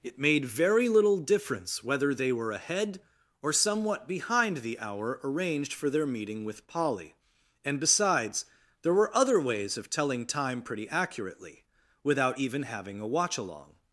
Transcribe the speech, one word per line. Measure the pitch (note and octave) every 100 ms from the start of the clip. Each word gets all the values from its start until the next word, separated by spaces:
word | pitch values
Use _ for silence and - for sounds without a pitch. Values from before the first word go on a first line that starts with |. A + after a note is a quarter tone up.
It | B2 -
made | C#3+ D3+
very | C3 G#2+ F3 A3 B3
little | G#3+ G#3 G3
difference | D3 G3+ - A2 F2 -
whether | A2+ C#3 C#3+
they | B2+ C3
were | A#2+ A2+
ahead, | G2+ - F3+ G#3+ F#3+ _ _ _ _
or | D3+
somewhat | D3+ G#3+ G#3+ G#3+ G3+ -
behind | F#3 - A#3+ A3+ D#3
the | A2+ A#2
hour | G#2+ G2+ A2+ -
arranged | C#3 D3+ F3+ D3 C#3+
for | - D3
their | D3
meeting | D3 A#2 G#2 G#2+
with | G#2+ G#2 _
Polly. | E3+ D#3+ G2+ D#2 _ _ _ _ _
And | C#3 C#3
besides, | D3+ - G3+ D#3 A2 - - _ _ _
there | E3
were | F#3 G#3+
other | A#3 C4+ A3
ways | C3 G#2+ G2+ -
of | G2+
telling | - C#3+ B2
time | A#2 D3+ C3+ B2
pretty | A#2 G#2 G#2+
accurately, | D#3+ F3+ - F#2+ - F2 - _ _ _ _
without | C#3+ C#3 C3 B2+
even | C3+ C3+
having | B2 A2 G2 G2
a | G#2+
watch | D3+ F3 -
along. | F#2+ D2+ C#2+ _ _